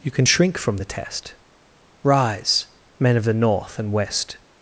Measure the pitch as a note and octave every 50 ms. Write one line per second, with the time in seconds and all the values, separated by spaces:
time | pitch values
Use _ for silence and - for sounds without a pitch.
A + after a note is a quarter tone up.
0 | - C#3 - - C3 - - - F3 F#3 E3+ - - B2 G#2 F#2+ G2 - - -
1 | - - - - - - - _ _ _ _ _ _ _ _ _ _ _ _ _
2 | - C#3+ C#3 C#3 C3 A2+ G#2 F#2 - - - - - - _ _ _ _ _ _
3 | C#3 B2 A#2+ A#2 G#2+ A2+ G#2+ A2+ A#2 A2+ G#2 F2+ - - - - G#2+ G#2 G2+ G#2+
4 | G2+ - - - - - - - _ _ _ _